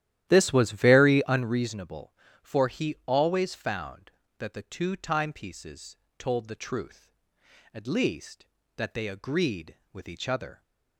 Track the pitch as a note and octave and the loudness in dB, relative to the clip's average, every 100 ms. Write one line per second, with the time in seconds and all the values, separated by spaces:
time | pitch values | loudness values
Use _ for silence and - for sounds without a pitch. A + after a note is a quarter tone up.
0 | _ _ _ F3+ - C3 A2+ G#2 B2 C3 | _ _ _ 4 6 2 2 4 8 8
1 | C#3+ C#3 C3+ C3 A#2 B2 A#2+ G#2+ F2 D#2 | 8 4 2 -2 0 -2 -4 -8 -10 -12
2 | - _ _ _ _ C#3 B2+ - D#3 - | -14 _ _ _ _ 0 0 0 -6 -6
3 | - C3+ D#3+ F#3 F#3 - - G2 D2 C2 | 0 2 2 0 -2 -6 -6 -6 -8 -14
4 | - _ _ _ A2 A2 - - F3+ G3 | -20 _ _ _ -12 -12 -16 -6 -6 -6
5 | - D#3 D3+ - G2 - E2 C#2+ - - | -4 -4 -4 -8 -14 -14 -16 -16 -18 -20
6 | _ _ C3 A#2+ A2 G#2+ - B2 C#2 - | _ _ -4 -4 -4 -12 -6 -6 -8 -16
7 | _ _ _ _ _ - _ A2+ A2 G#3 | _ _ _ _ _ -20 _ -14 -6 -2
8 | F3+ D2+ - - _ _ _ - A#2 A#2 | -2 -4 -14 -20 _ _ _ -8 -6 -6
9 | G#2+ G2 - D#3 E3 F#2+ - - _ G2 | -8 -8 -4 -2 -2 -4 -12 -20 _ -14
10 | - E2+ - B2+ D2 - _ _ _ | -12 -10 -4 -4 -6 -16 _ _ _